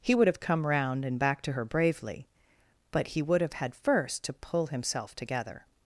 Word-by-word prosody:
He 245 - +4
would 235 -3 +7
have 180 - +3
come 160 -2 +1
round 135 -2 +1
and 125 -1 -2
back 140 0 +2
to 145 - -2
her 125 -3 -2
bravely, 160 +7 0 0.6
but - - 0
he 160 - -1
would 175 +4 +3
have 165 -4 0
had 125 -2 -5
first 285 -2 +1
to - - -4
pull 170 -1 -2
himself 130 -5 -3
together. - - -6
150 Hz, 205 wpm, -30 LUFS, 135-170 Hz, 0.6 s, would